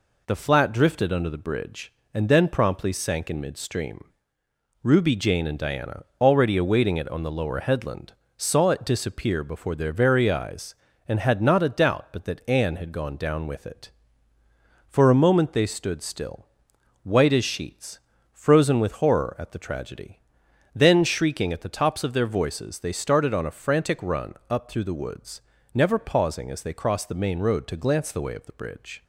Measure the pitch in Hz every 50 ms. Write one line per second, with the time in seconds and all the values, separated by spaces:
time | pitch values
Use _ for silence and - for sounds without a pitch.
0 | _ _ _ _ _ - 104 - - - 147 147 135 - 110 117 143 165 - -
1 | 104 87 92 87 85 82 76 76 - 80 76 58 - - - - - - _ _
2 | _ _ - 107 107 107 143 160 180 170 - - 117 98 90 - - 98 92 -
3 | - - 87 80 - - 85 76 69 69 78 - - - - 92 78 62 52 50
4 | - _ _ _ _ _ _ _ _ _ _ _ _ _ _ _ - 117 143 196
5 | 175 160 123 98 - 110 90 85 82 78 76 73 76 71 71 65 60 - - -
6 | - _ _ _ 123 135 143 139 131 107 101 92 90 90 107 120 120 104 87 80
7 | 73 - - 80 80 78 78 80 80 73 64 69 - - 135 120 - 71 60 -
8 | - - _ _ _ _ _ _ - - - 147 170 185 151 - - - 123 -
9 | - - - - - 117 90 78 73 71 80 - - 92 82 76 80 78 78 98
10 | 123 131 131 127 123 107 87 69 60 50 50 - - - - _ _ _ _ _
11 | _ - 110 104 95 127 117 95 110 139 175 190 175 143 120 - 165 135 - -
12 | - _ - 85 - - 87 - _ - 127 131 113 87 82 90 87 82 82 87
13 | 76 73 71 71 80 78 78 78 80 76 71 - - - - _ - - _ _
14 | _ _ _ _ _ _ _ _ _ _ _ _ _ _ _ _ _ _ - 139
15 | 135 131 127 131 151 175 185 175 160 - - 117 107 101 - - - 98 87 76
16 | - - - - 78 52 - - - _ _ _ _ _ _ _ _ _ _ _
17 | _ 95 98 123 143 151 139 127 113 - - - 80 - _ _ - - - _
18 | _ _ _ _ _ _ _ - - - 147 156 143 139 135 120 110 101 - -
19 | 156 151 120 80 67 - - - 82 _ - 92 - - 71 65 64 - - -
20 | - - - _ _ _ _ _ _ _ _ _ _ _ _ 104 147 170 175 175
21 | 170 - - - 165 156 143 - 98 87 82 - - 95 - - 147 156 - -
22 | - 131 123 127 120 110 107 98 82 71 - - - 53 - - - 87 87 -
23 | - - 143 151 147 135 110 90 80 76 - - - - 143 156 156 - 170 -
24 | 104 90 85 69 60 50 50 - _ _ 120 120 - - - 117 104 95 87 73
25 | 67 58 - - _ - - - _ _ _ _ _ _ _ 120 147 180 226 220
26 | - - - 127 92 80 76 - 64 65 67 - - 80 80 - - 113 104 101
27 | - - - 87 101 98 90 85 98 113 107 76 62 - 90 80 82 127 147 156
28 | 147 - - 85 71 64 58 52 - - - - - 57 50 - _ - - -
29 | _